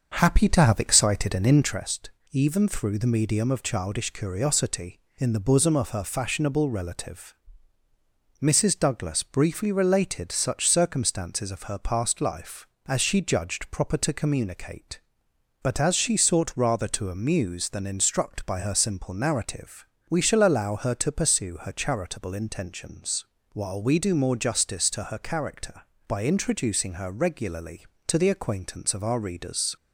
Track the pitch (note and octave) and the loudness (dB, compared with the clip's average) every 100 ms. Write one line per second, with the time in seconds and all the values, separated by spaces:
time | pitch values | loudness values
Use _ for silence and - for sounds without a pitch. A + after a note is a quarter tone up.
0 | _ - E3+ - G3+ - C3 G#2+ - - | _ 2 6 6 6 8 6 6 4 6
1 | G#2+ G2+ G2 F#2+ G#2 D3 C3+ F#2 - - | 6 2 0 2 6 6 6 -4 -6 -10
2 | - _ _ C3+ D3 F#3 G#3 - G#2 G#2 | -10 _ _ 0 0 2 0 0 -2 0
3 | B2 A#2 A2 G#2+ A#2 C3+ - G#2+ F#2 G#2 | 2 2 2 0 0 -2 -2 -4 0 -2
4 | - - G2+ F#2 C#3+ - A#2+ - F2+ - | -2 -6 -6 -2 0 2 0 -4 -8 -16
5 | _ _ B2+ A2 G2+ C3+ E3 D3+ A2 G#2+ | _ _ 0 0 4 6 6 2 0 -6
6 | F#2+ - A#2+ - D3 C#3+ D3 G#2+ F2 F2 | -4 -4 -4 -2 0 0 0 -2 -6 -8
7 | - - - _ - - _ _ _ _ | -12 -14 -18 _ -20 -20 _ _ _ _
8 | _ _ _ _ C#3 D3 G#3 - D3 A#2+ | _ _ _ _ 2 4 2 2 0 0
9 | F2 - - C3 D#3+ - G#3 F#3+ F#3 F#3+ | -6 -6 -2 2 2 0 -2 0 2 2
10 | F3+ - E2+ - - - - E3+ F3 C#3 | 0 -6 -6 -4 -4 -2 2 4 4 2
11 | A2+ - F2+ - G2 G2 - G2 - A#2 | -2 -2 -8 -8 -8 -10 -8 -6 -2 0
12 | A#2+ - C3 D2 - - - _ - C3+ | 0 -2 -2 -4 -14 -18 -20 _ -4 -2
13 | - G3 E3+ A2 E2+ - - - D3 D#3 | 2 0 2 0 0 -8 -8 -4 -2 0
14 | - C#3+ D3+ C#3+ G2+ F2 - F2 _ - | -2 0 0 0 -2 -6 -12 -14 _ -20
15 | _ _ _ _ _ _ C3 - D#3 F3+ | _ _ _ _ _ _ -4 2 2 2
16 | - G#3+ - E3+ E3 - A#2 A2+ G#2+ - | 0 2 4 4 0 0 2 2 -2 -4
17 | G2 F2+ A#2+ F3 F#2+ F2 - G#2 G2 G2 | -4 -4 0 0 0 -4 -6 -6 -6 -2
18 | - - C#3+ - - F#2 G2+ G2 A#2 G2 | 0 0 -4 -6 -6 -4 -2 0 0 -2
19 | - F#2 D3 C#3 - - - - - _ | -8 -4 -2 -2 -4 -12 -16 -20 -20 _
20 | _ E3+ - A3+ G3+ B2 G#2 G#2 B2+ A#2+ | _ 0 4 6 6 4 0 -2 -2 0
21 | - - D#3+ - F#2+ E2+ - - - A#2+ | -2 0 2 2 -2 -10 -10 -6 -4 -4
22 | F2 - F#2 G2 A2 - F2+ - D#2+ E2 | -6 -10 -8 -6 -6 -6 -8 -10 -16 -14
23 | - - - _ _ A2 F#2+ G2 A2 E3 | -6 -8 -8 _ _ -8 -6 -2 2 2
24 | G#3 E3 C3 A#2+ A#2+ - - F#2 - - | 2 2 2 0 -2 -2 -2 0 -2 -2
25 | G2 A2 - D#3+ A#2 - - - _ _ | -8 -8 -4 -4 -4 -10 -14 -14 _ _
26 | - G2+ A#2 G3 - G#3+ A#2+ - F#2+ F2 | -6 -2 0 0 0 -2 -2 -2 -4 -6
27 | F#2+ G2+ F3 D3+ G#2 E2 E2 E2+ - _ | -8 -2 -2 -2 -6 -6 -10 -16 -20 _
28 | - D#3+ F#3 F#3+ - G2 F2 - - G2 | -2 2 2 0 -4 -4 -6 -6 -6 -4
29 | G#2+ A#2+ G2+ F2 - - - - _ | -2 -2 -4 -8 -8 -4 -6 -6 _